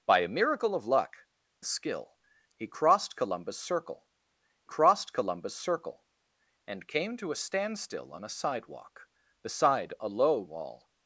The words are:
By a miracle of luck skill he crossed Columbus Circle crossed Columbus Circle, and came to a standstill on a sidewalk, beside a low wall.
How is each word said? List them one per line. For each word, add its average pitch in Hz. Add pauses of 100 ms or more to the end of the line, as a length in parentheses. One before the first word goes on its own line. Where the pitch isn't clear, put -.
By 92
a 87
miracle 208
of 117
luck 120 (500)
skill - (440)
he 110
crossed 180
Columbus 95
Circle - (540)
crossed -
Columbus 95
Circle, - (600)
and 101
came 202
to 180
a 139
standstill 190
on 90
a 107
sidewalk, - (320)
beside 120
a 107
low 120
wall. 76 (140)